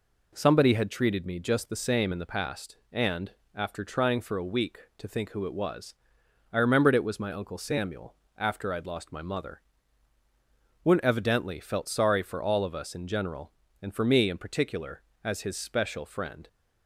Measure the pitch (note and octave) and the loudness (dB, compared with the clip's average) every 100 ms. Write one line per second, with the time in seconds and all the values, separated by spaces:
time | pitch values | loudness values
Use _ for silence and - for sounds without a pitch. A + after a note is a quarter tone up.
0 | _ _ _ - D3 D3+ C3+ A2+ G#2 - | _ _ _ 2 6 8 6 4 0 0
1 | A#2+ G2 F2 F2+ F2+ A#2 - G#2+ - A#2+ | 0 0 -4 -6 0 -2 -2 -6 0 0
2 | G2+ F2 E2+ G#2 D#2 - - - _ A2 | 0 -2 -4 -4 -4 -8 -16 -20 _ -2
3 | A2+ F2 G2 _ _ - G#2 - G2+ - | -2 -2 -8 _ _ -8 -6 -6 -6 0
4 | B2+ A#2+ - G2 F2+ A#2+ G#2+ - - _ | 2 0 -2 -6 -2 -2 -2 -6 -20 _
5 | - A#2 G#2 G#2+ F#2 D#2 F#2+ A#1 - _ | -8 -6 -6 -4 -6 -4 -6 -6 -14 _
6 | _ _ _ _ _ A2+ A#2+ C3+ C#3+ B2 | _ _ _ _ _ 2 4 6 6 6
7 | F2+ G#2 G2+ F#2 G#2 F2+ - D3 F#2+ D2 | 2 -6 -6 -6 -10 -10 -4 -2 -2 -8
8 | A2+ _ _ - G#2+ - G2+ F2+ F2+ E2+ | -16 _ _ -4 -4 -2 -4 -4 -6 -10
9 | - E2 E2+ F#2+ - - _ _ _ _ | -8 -10 -6 -6 -8 -16 _ _ _ _
10 | _ _ _ _ _ _ _ _ D#3+ F3+ | _ _ _ _ _ _ _ _ 4 6
11 | C3 A2+ G#2+ A#2+ F#2 D#2+ - G2+ - - | 6 2 2 0 -2 -10 -4 -4 -2 2
12 | A2 G2+ F2+ F2+ G2+ G#2 F#2+ D#2+ D2 F2 | 4 4 0 -4 0 2 0 -4 -8 -10
13 | F2 G#2 F#2+ C#2+ D2 _ _ _ G2 - | -4 -2 -2 -6 -12 _ _ _ -8 0
14 | A2+ C3 G2+ F2 G#2 - C#3+ F2 C#2+ C#2+ | 4 6 4 0 -6 -2 -2 -2 -8 -14
15 | _ _ - G2+ G2+ F#2 - A#2 G#2 F2+ | _ _ -6 -4 -6 -8 -4 -2 -2 -6
16 | D2 - E2+ - D#2+ _ _ _ | -10 -8 -8 -10 -20 _ _ _